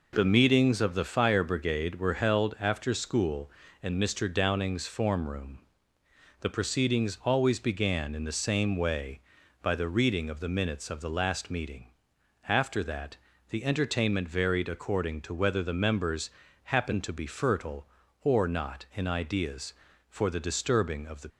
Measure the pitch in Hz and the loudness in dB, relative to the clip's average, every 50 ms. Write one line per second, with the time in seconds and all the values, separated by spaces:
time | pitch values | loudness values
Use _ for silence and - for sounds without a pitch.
0 | _ _ - 110 98 95 101 120 127 131 131 131 131 131 117 101 110 95 87 - | _ _ 2 4 4 6 8 8 8 8 6 6 6 4 4 2 0 0 0 -2
1 | - - - 123 120 117 107 98 90 80 92 82 73 85 78 76 78 87 87 87 | -4 0 2 2 4 4 4 4 2 2 -2 -2 0 0 0 0 0 -2 -4 -2
2 | 92 92 85 - 120 110 107 104 110 107 - - 101 101 107 - - 127 113 - | -2 -2 0 2 2 2 4 2 2 0 -2 -2 -2 -2 -2 0 -2 -4 -2 -2
3 | - - - 120 95 80 73 71 71 - - - - - - _ - 95 90 92 | -4 -2 0 2 2 2 -2 -4 -8 -12 -16 -20 -20 -20 -20 _ -4 -2 0 0
4 | 104 101 - - 110 95 85 98 95 95 98 98 95 95 92 85 - - - - | 0 0 -2 -2 -4 -2 0 2 2 4 2 2 0 -2 -2 -4 -6 -8 -4 -2
5 | 113 104 98 90 80 73 71 69 69 69 67 67 _ _ _ _ _ _ _ _ | 0 2 2 0 -2 -4 -6 -8 -10 -12 -14 -16 _ _ _ _ _ _ _ _
6 | _ _ _ _ - - _ _ - 98 - - 101 - - 139 131 123 123 117 | _ _ _ _ -20 -20 _ _ -6 -4 -2 -2 -4 -2 0 0 2 2 2 2
7 | 113 104 95 - - 123 131 135 131 131 120 - - 127 101 92 107 98 92 82 | 0 0 -4 -2 0 2 2 4 4 2 2 2 -2 -4 0 2 2 2 2 0
8 | 76 73 76 78 78 78 78 - - - 104 104 104 104 98 90 85 85 80 73 | -2 -4 -4 -4 -4 -4 -4 -4 -2 0 2 2 2 0 0 0 0 0 0 -2
9 | 67 67 76 - _ _ - - - _ _ _ - 90 87 85 85 85 85 113 | -4 -8 -12 -14 _ _ -20 -20 -20 _ _ _ -2 -2 0 0 -2 0 2 2
10 | 131 127 104 87 80 78 78 76 90 85 90 95 95 85 76 71 - - 85 76 | 2 2 2 0 -2 -4 -6 -6 -4 -2 -2 0 0 -2 -4 -6 -8 -10 -8 -6
11 | 82 80 80 87 92 92 - - - - 92 85 80 69 69 64 60 - _ _ | -6 -4 -2 0 0 0 0 -2 -6 -6 -6 -6 -6 -8 -10 -14 -16 -20 _ _
12 | _ _ _ _ _ _ _ _ _ - 101 123 135 - - 107 85 78 76 71 | _ _ _ _ _ _ _ _ _ 2 2 2 2 0 -2 -4 -2 -2 -4 -6
13 | 71 76 - - _ _ _ _ _ _ - 110 117 139 139 151 147 117 - 123 | -8 -10 -14 -18 _ _ _ _ _ _ -6 -4 -2 0 0 0 0 0 2 2
14 | 113 107 101 95 90 82 80 92 92 92 92 90 87 87 85 - - - 104 92 | 2 2 2 0 -2 -2 0 0 2 2 2 0 0 -2 -6 -8 -4 -2 -2 0
15 | 85 82 78 76 - - 87 82 98 101 92 95 87 87 85 90 101 107 110 101 | 0 -2 -4 -6 -8 -8 -2 2 2 2 2 2 -2 0 0 2 2 2 2 2
16 | 90 82 80 78 - - - - - - _ _ _ - - 127 - - 101 95 | 0 -2 -2 -4 -6 -10 -12 -20 -20 -20 _ _ _ 0 0 0 0 0 -4 -2
17 | - - 85 80 80 73 - - - 131 104 82 - 80 73 71 - _ _ _ | -4 -6 -6 -8 -8 -8 -6 -2 0 0 0 0 -2 -8 -10 -10 -12 _ _ _
18 | _ _ _ _ _ 147 131 110 92 87 85 85 73 67 69 - - - - 104 | _ _ _ _ _ 2 2 4 2 2 0 -2 -2 -4 -8 -12 -16 -12 -6 -4
19 | 92 90 87 85 85 78 98 98 85 71 67 65 - - - _ - - - _ | -2 -2 0 -2 -2 -2 -2 -2 -2 -2 -6 -10 -12 -14 -14 _ -20 -20 -20 _
20 | _ _ - - 104 95 82 87 76 87 - - - - 127 113 98 80 78 73 | _ _ -2 0 0 0 0 -2 -4 -2 -4 -4 0 2 2 2 2 0 -4 -8
21 | 76 76 76 71 - 78 _ | -8 -10 -12 -12 -14 -16 _